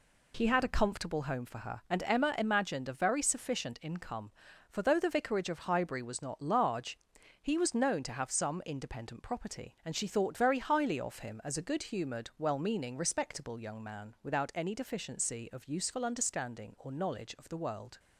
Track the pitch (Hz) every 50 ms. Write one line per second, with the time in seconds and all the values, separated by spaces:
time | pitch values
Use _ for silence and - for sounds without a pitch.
0 | _ _ _ _ _ _ - - 233 220 254 262 254 240 - - 226 202 196 -
1 | - - - 151 139 147 139 123 123 - - 117 - 104 - 120 - - 185 185
2 | 185 - 220 240 277 302 - - 220 220 214 202 202 - 165 135 131 135 127 -
3 | 180 190 240 294 - - - 240 - - 247 - - 127 120 - - 156 170 175
4 | - - 117 110 107 101 _ - - - - - - _ - 202 196 262 302 339
5 | 339 339 302 302 - - 220 196 185 - 170 - - - 180 175 180 165 135 127
6 | 123 117 123 - - 131 113 - 143 147 208 254 226 143 117 120 127 - - _
7 | _ _ _ - - - - _ - - 294 339 359 - - 233 262 277 220 151
8 | 135 - 117 131 131 - - - 175 147 151 180 - - 147 135 123 - - 113
9 | 113 110 120 107 - - - - - - - - - - _ _ _ 165 156 -
10 | 208 196 - 214 190 - 170 - 240 254 277 254 - - 294 302 302 247 160 123
11 | 120 120 - - - 107 107 113 - 147 139 156 165 - 294 320 - - - 196
12 | 160 135 123 117 117 - _ - 151 156 143 135 160 202 233 190 131 123 127 135
13 | 165 - - 311 285 - - - 139 123 117 117 113 107 107 110 110 107 107 104
14 | 104 107 - _ - 143 143 143 139 - - 175 160 185 220 220 254 - 254 180
15 | - - 127 - - - 123 117 117 - - 127 - - 147 180 - - - 262
16 | 240 233 240 - - - - 170 131 120 117 110 107 110 - _ - 135 135 147
17 | 190 185 127 - 113 - - - - - 165 165 165 131 107 101 107 107 - -
18 | _ _ _